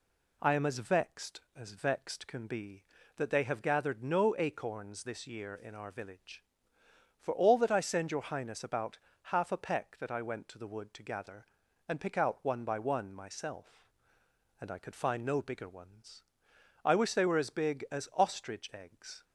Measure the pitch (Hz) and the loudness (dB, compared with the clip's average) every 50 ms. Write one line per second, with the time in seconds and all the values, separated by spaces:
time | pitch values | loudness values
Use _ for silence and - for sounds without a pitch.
0 | _ _ _ _ _ _ _ _ - 143 147 147 143 147 131 127 110 - 185 170 | _ _ _ _ _ _ _ _ 2 2 4 4 2 0 -2 -2 0 2 4 2
1 | - _ _ - - - _ - _ _ _ 131 120 104 104 98 - 139 131 - | 2 _ _ -12 -12 -12 _ -16 _ _ _ -16 -14 -14 -12 -2 0 0 0 0
2 | _ - - - - - - 127 113 107 123 113 104 101 98 95 _ _ _ - | _ -10 -10 -10 -10 -10 -8 -8 -6 -4 -4 -6 -6 -8 -12 -16 _ _ _ -20
3 | - _ _ - 147 127 - 143 139 120 143 110 - 156 147 147 143 147 127 107 | -20 _ _ -2 0 4 4 2 4 2 -2 0 2 2 2 4 2 0 -2 -2
4 | 120 135 160 185 208 220 - - 165 147 - - - 117 107 107 101 101 104 104 | -2 2 4 4 4 4 4 2 0 0 0 -4 -6 -6 -6 -6 -10 -10 -12 -10
5 | - 123 113 - - 131 120 110 101 101 101 101 113 113 104 107 104 101 101 - | -8 -8 -8 -8 -10 -10 -8 -8 -8 -8 -8 -10 -12 -14 -12 -10 -12 -10 -8 -8
6 | 107 95 92 _ _ - - - _ _ _ _ _ _ _ _ _ _ _ _ | -10 -10 -12 _ _ -18 -18 -18 _ _ _ _ _ _ _ _ _ _ _ _
7 | _ _ _ _ - - - - 175 202 240 233 240 220 214 196 - - - 175 | _ _ _ _ -4 -2 2 6 8 8 8 8 6 4 4 2 2 2 0 0
8 | 160 156 156 143 127 - 156 139 127 113 107 - - - - 117 110 110 - - | 0 2 -2 -4 -2 -2 -4 -4 -4 -4 -8 -8 -6 -4 -2 -2 -2 -4 -8 -14
9 | _ _ _ _ _ - - 175 175 - 196 175 - - 180 120 - _ - _ | _ _ _ _ _ 0 2 2 2 2 -2 -4 0 0 0 0 0 _ -10 _
10 | 143 120 123 117 117 117 113 107 - - - 107 113 101 107 110 104 104 - - | -6 -4 -4 -4 -2 -2 -4 -4 -6 -14 -14 -12 -10 -8 -6 -8 -8 -8 -14 -14
11 | 110 113 117 101 98 - 98 104 - _ _ _ _ _ _ _ _ - 165 151 | -6 -4 -4 -4 -4 -8 -16 -18 -20 _ _ _ _ _ _ _ _ -6 -6 -4
12 | - 196 - 180 160 127 - - - 143 123 120 117 113 110 107 110 135 139 127 | -4 -2 2 4 4 4 2 0 -2 -2 -2 0 0 -2 -2 0 0 0 0 0
13 | 104 95 98 98 98 98 - - - 156 120 87 - - - _ _ _ _ _ | -2 -6 -10 -12 -12 -12 -10 -8 -8 -8 -8 -8 -14 -20 -20 _ _ _ _ _
14 | _ _ _ _ _ _ _ _ _ _ _ _ 117 95 92 90 - - - - | _ _ _ _ _ _ _ _ _ _ _ _ -8 -8 -8 -8 -8 -14 -6 0
15 | - 135 120 120 117 131 143 143 - - 127 - 110 90 92 92 90 92 101 107 | 0 2 2 2 0 0 0 0 0 -2 -8 -8 -8 -12 -12 -16 -18 -18 -20 -20
16 | _ - - - _ _ _ _ _ _ _ - _ _ _ _ _ 151 160 202 | _ -20 -20 -20 _ _ _ _ _ _ _ -20 _ _ _ _ _ 4 6 6
17 | 226 - - 202 185 185 165 156 143 120 _ 160 156 151 147 135 - - 143 143 | 4 4 4 4 4 6 4 4 2 2 _ 0 0 0 0 -2 -6 -6 -6 -6
18 | 139 - - - 196 - - - - - 110 101 - - - 101 92 85 - _ | -6 -2 4 4 4 4 4 -8 -6 -8 -8 -8 -8 -12 -12 -14 -14 -16 -20 _
19 | - - - - _ _ | -16 -16 -16 -16 _ _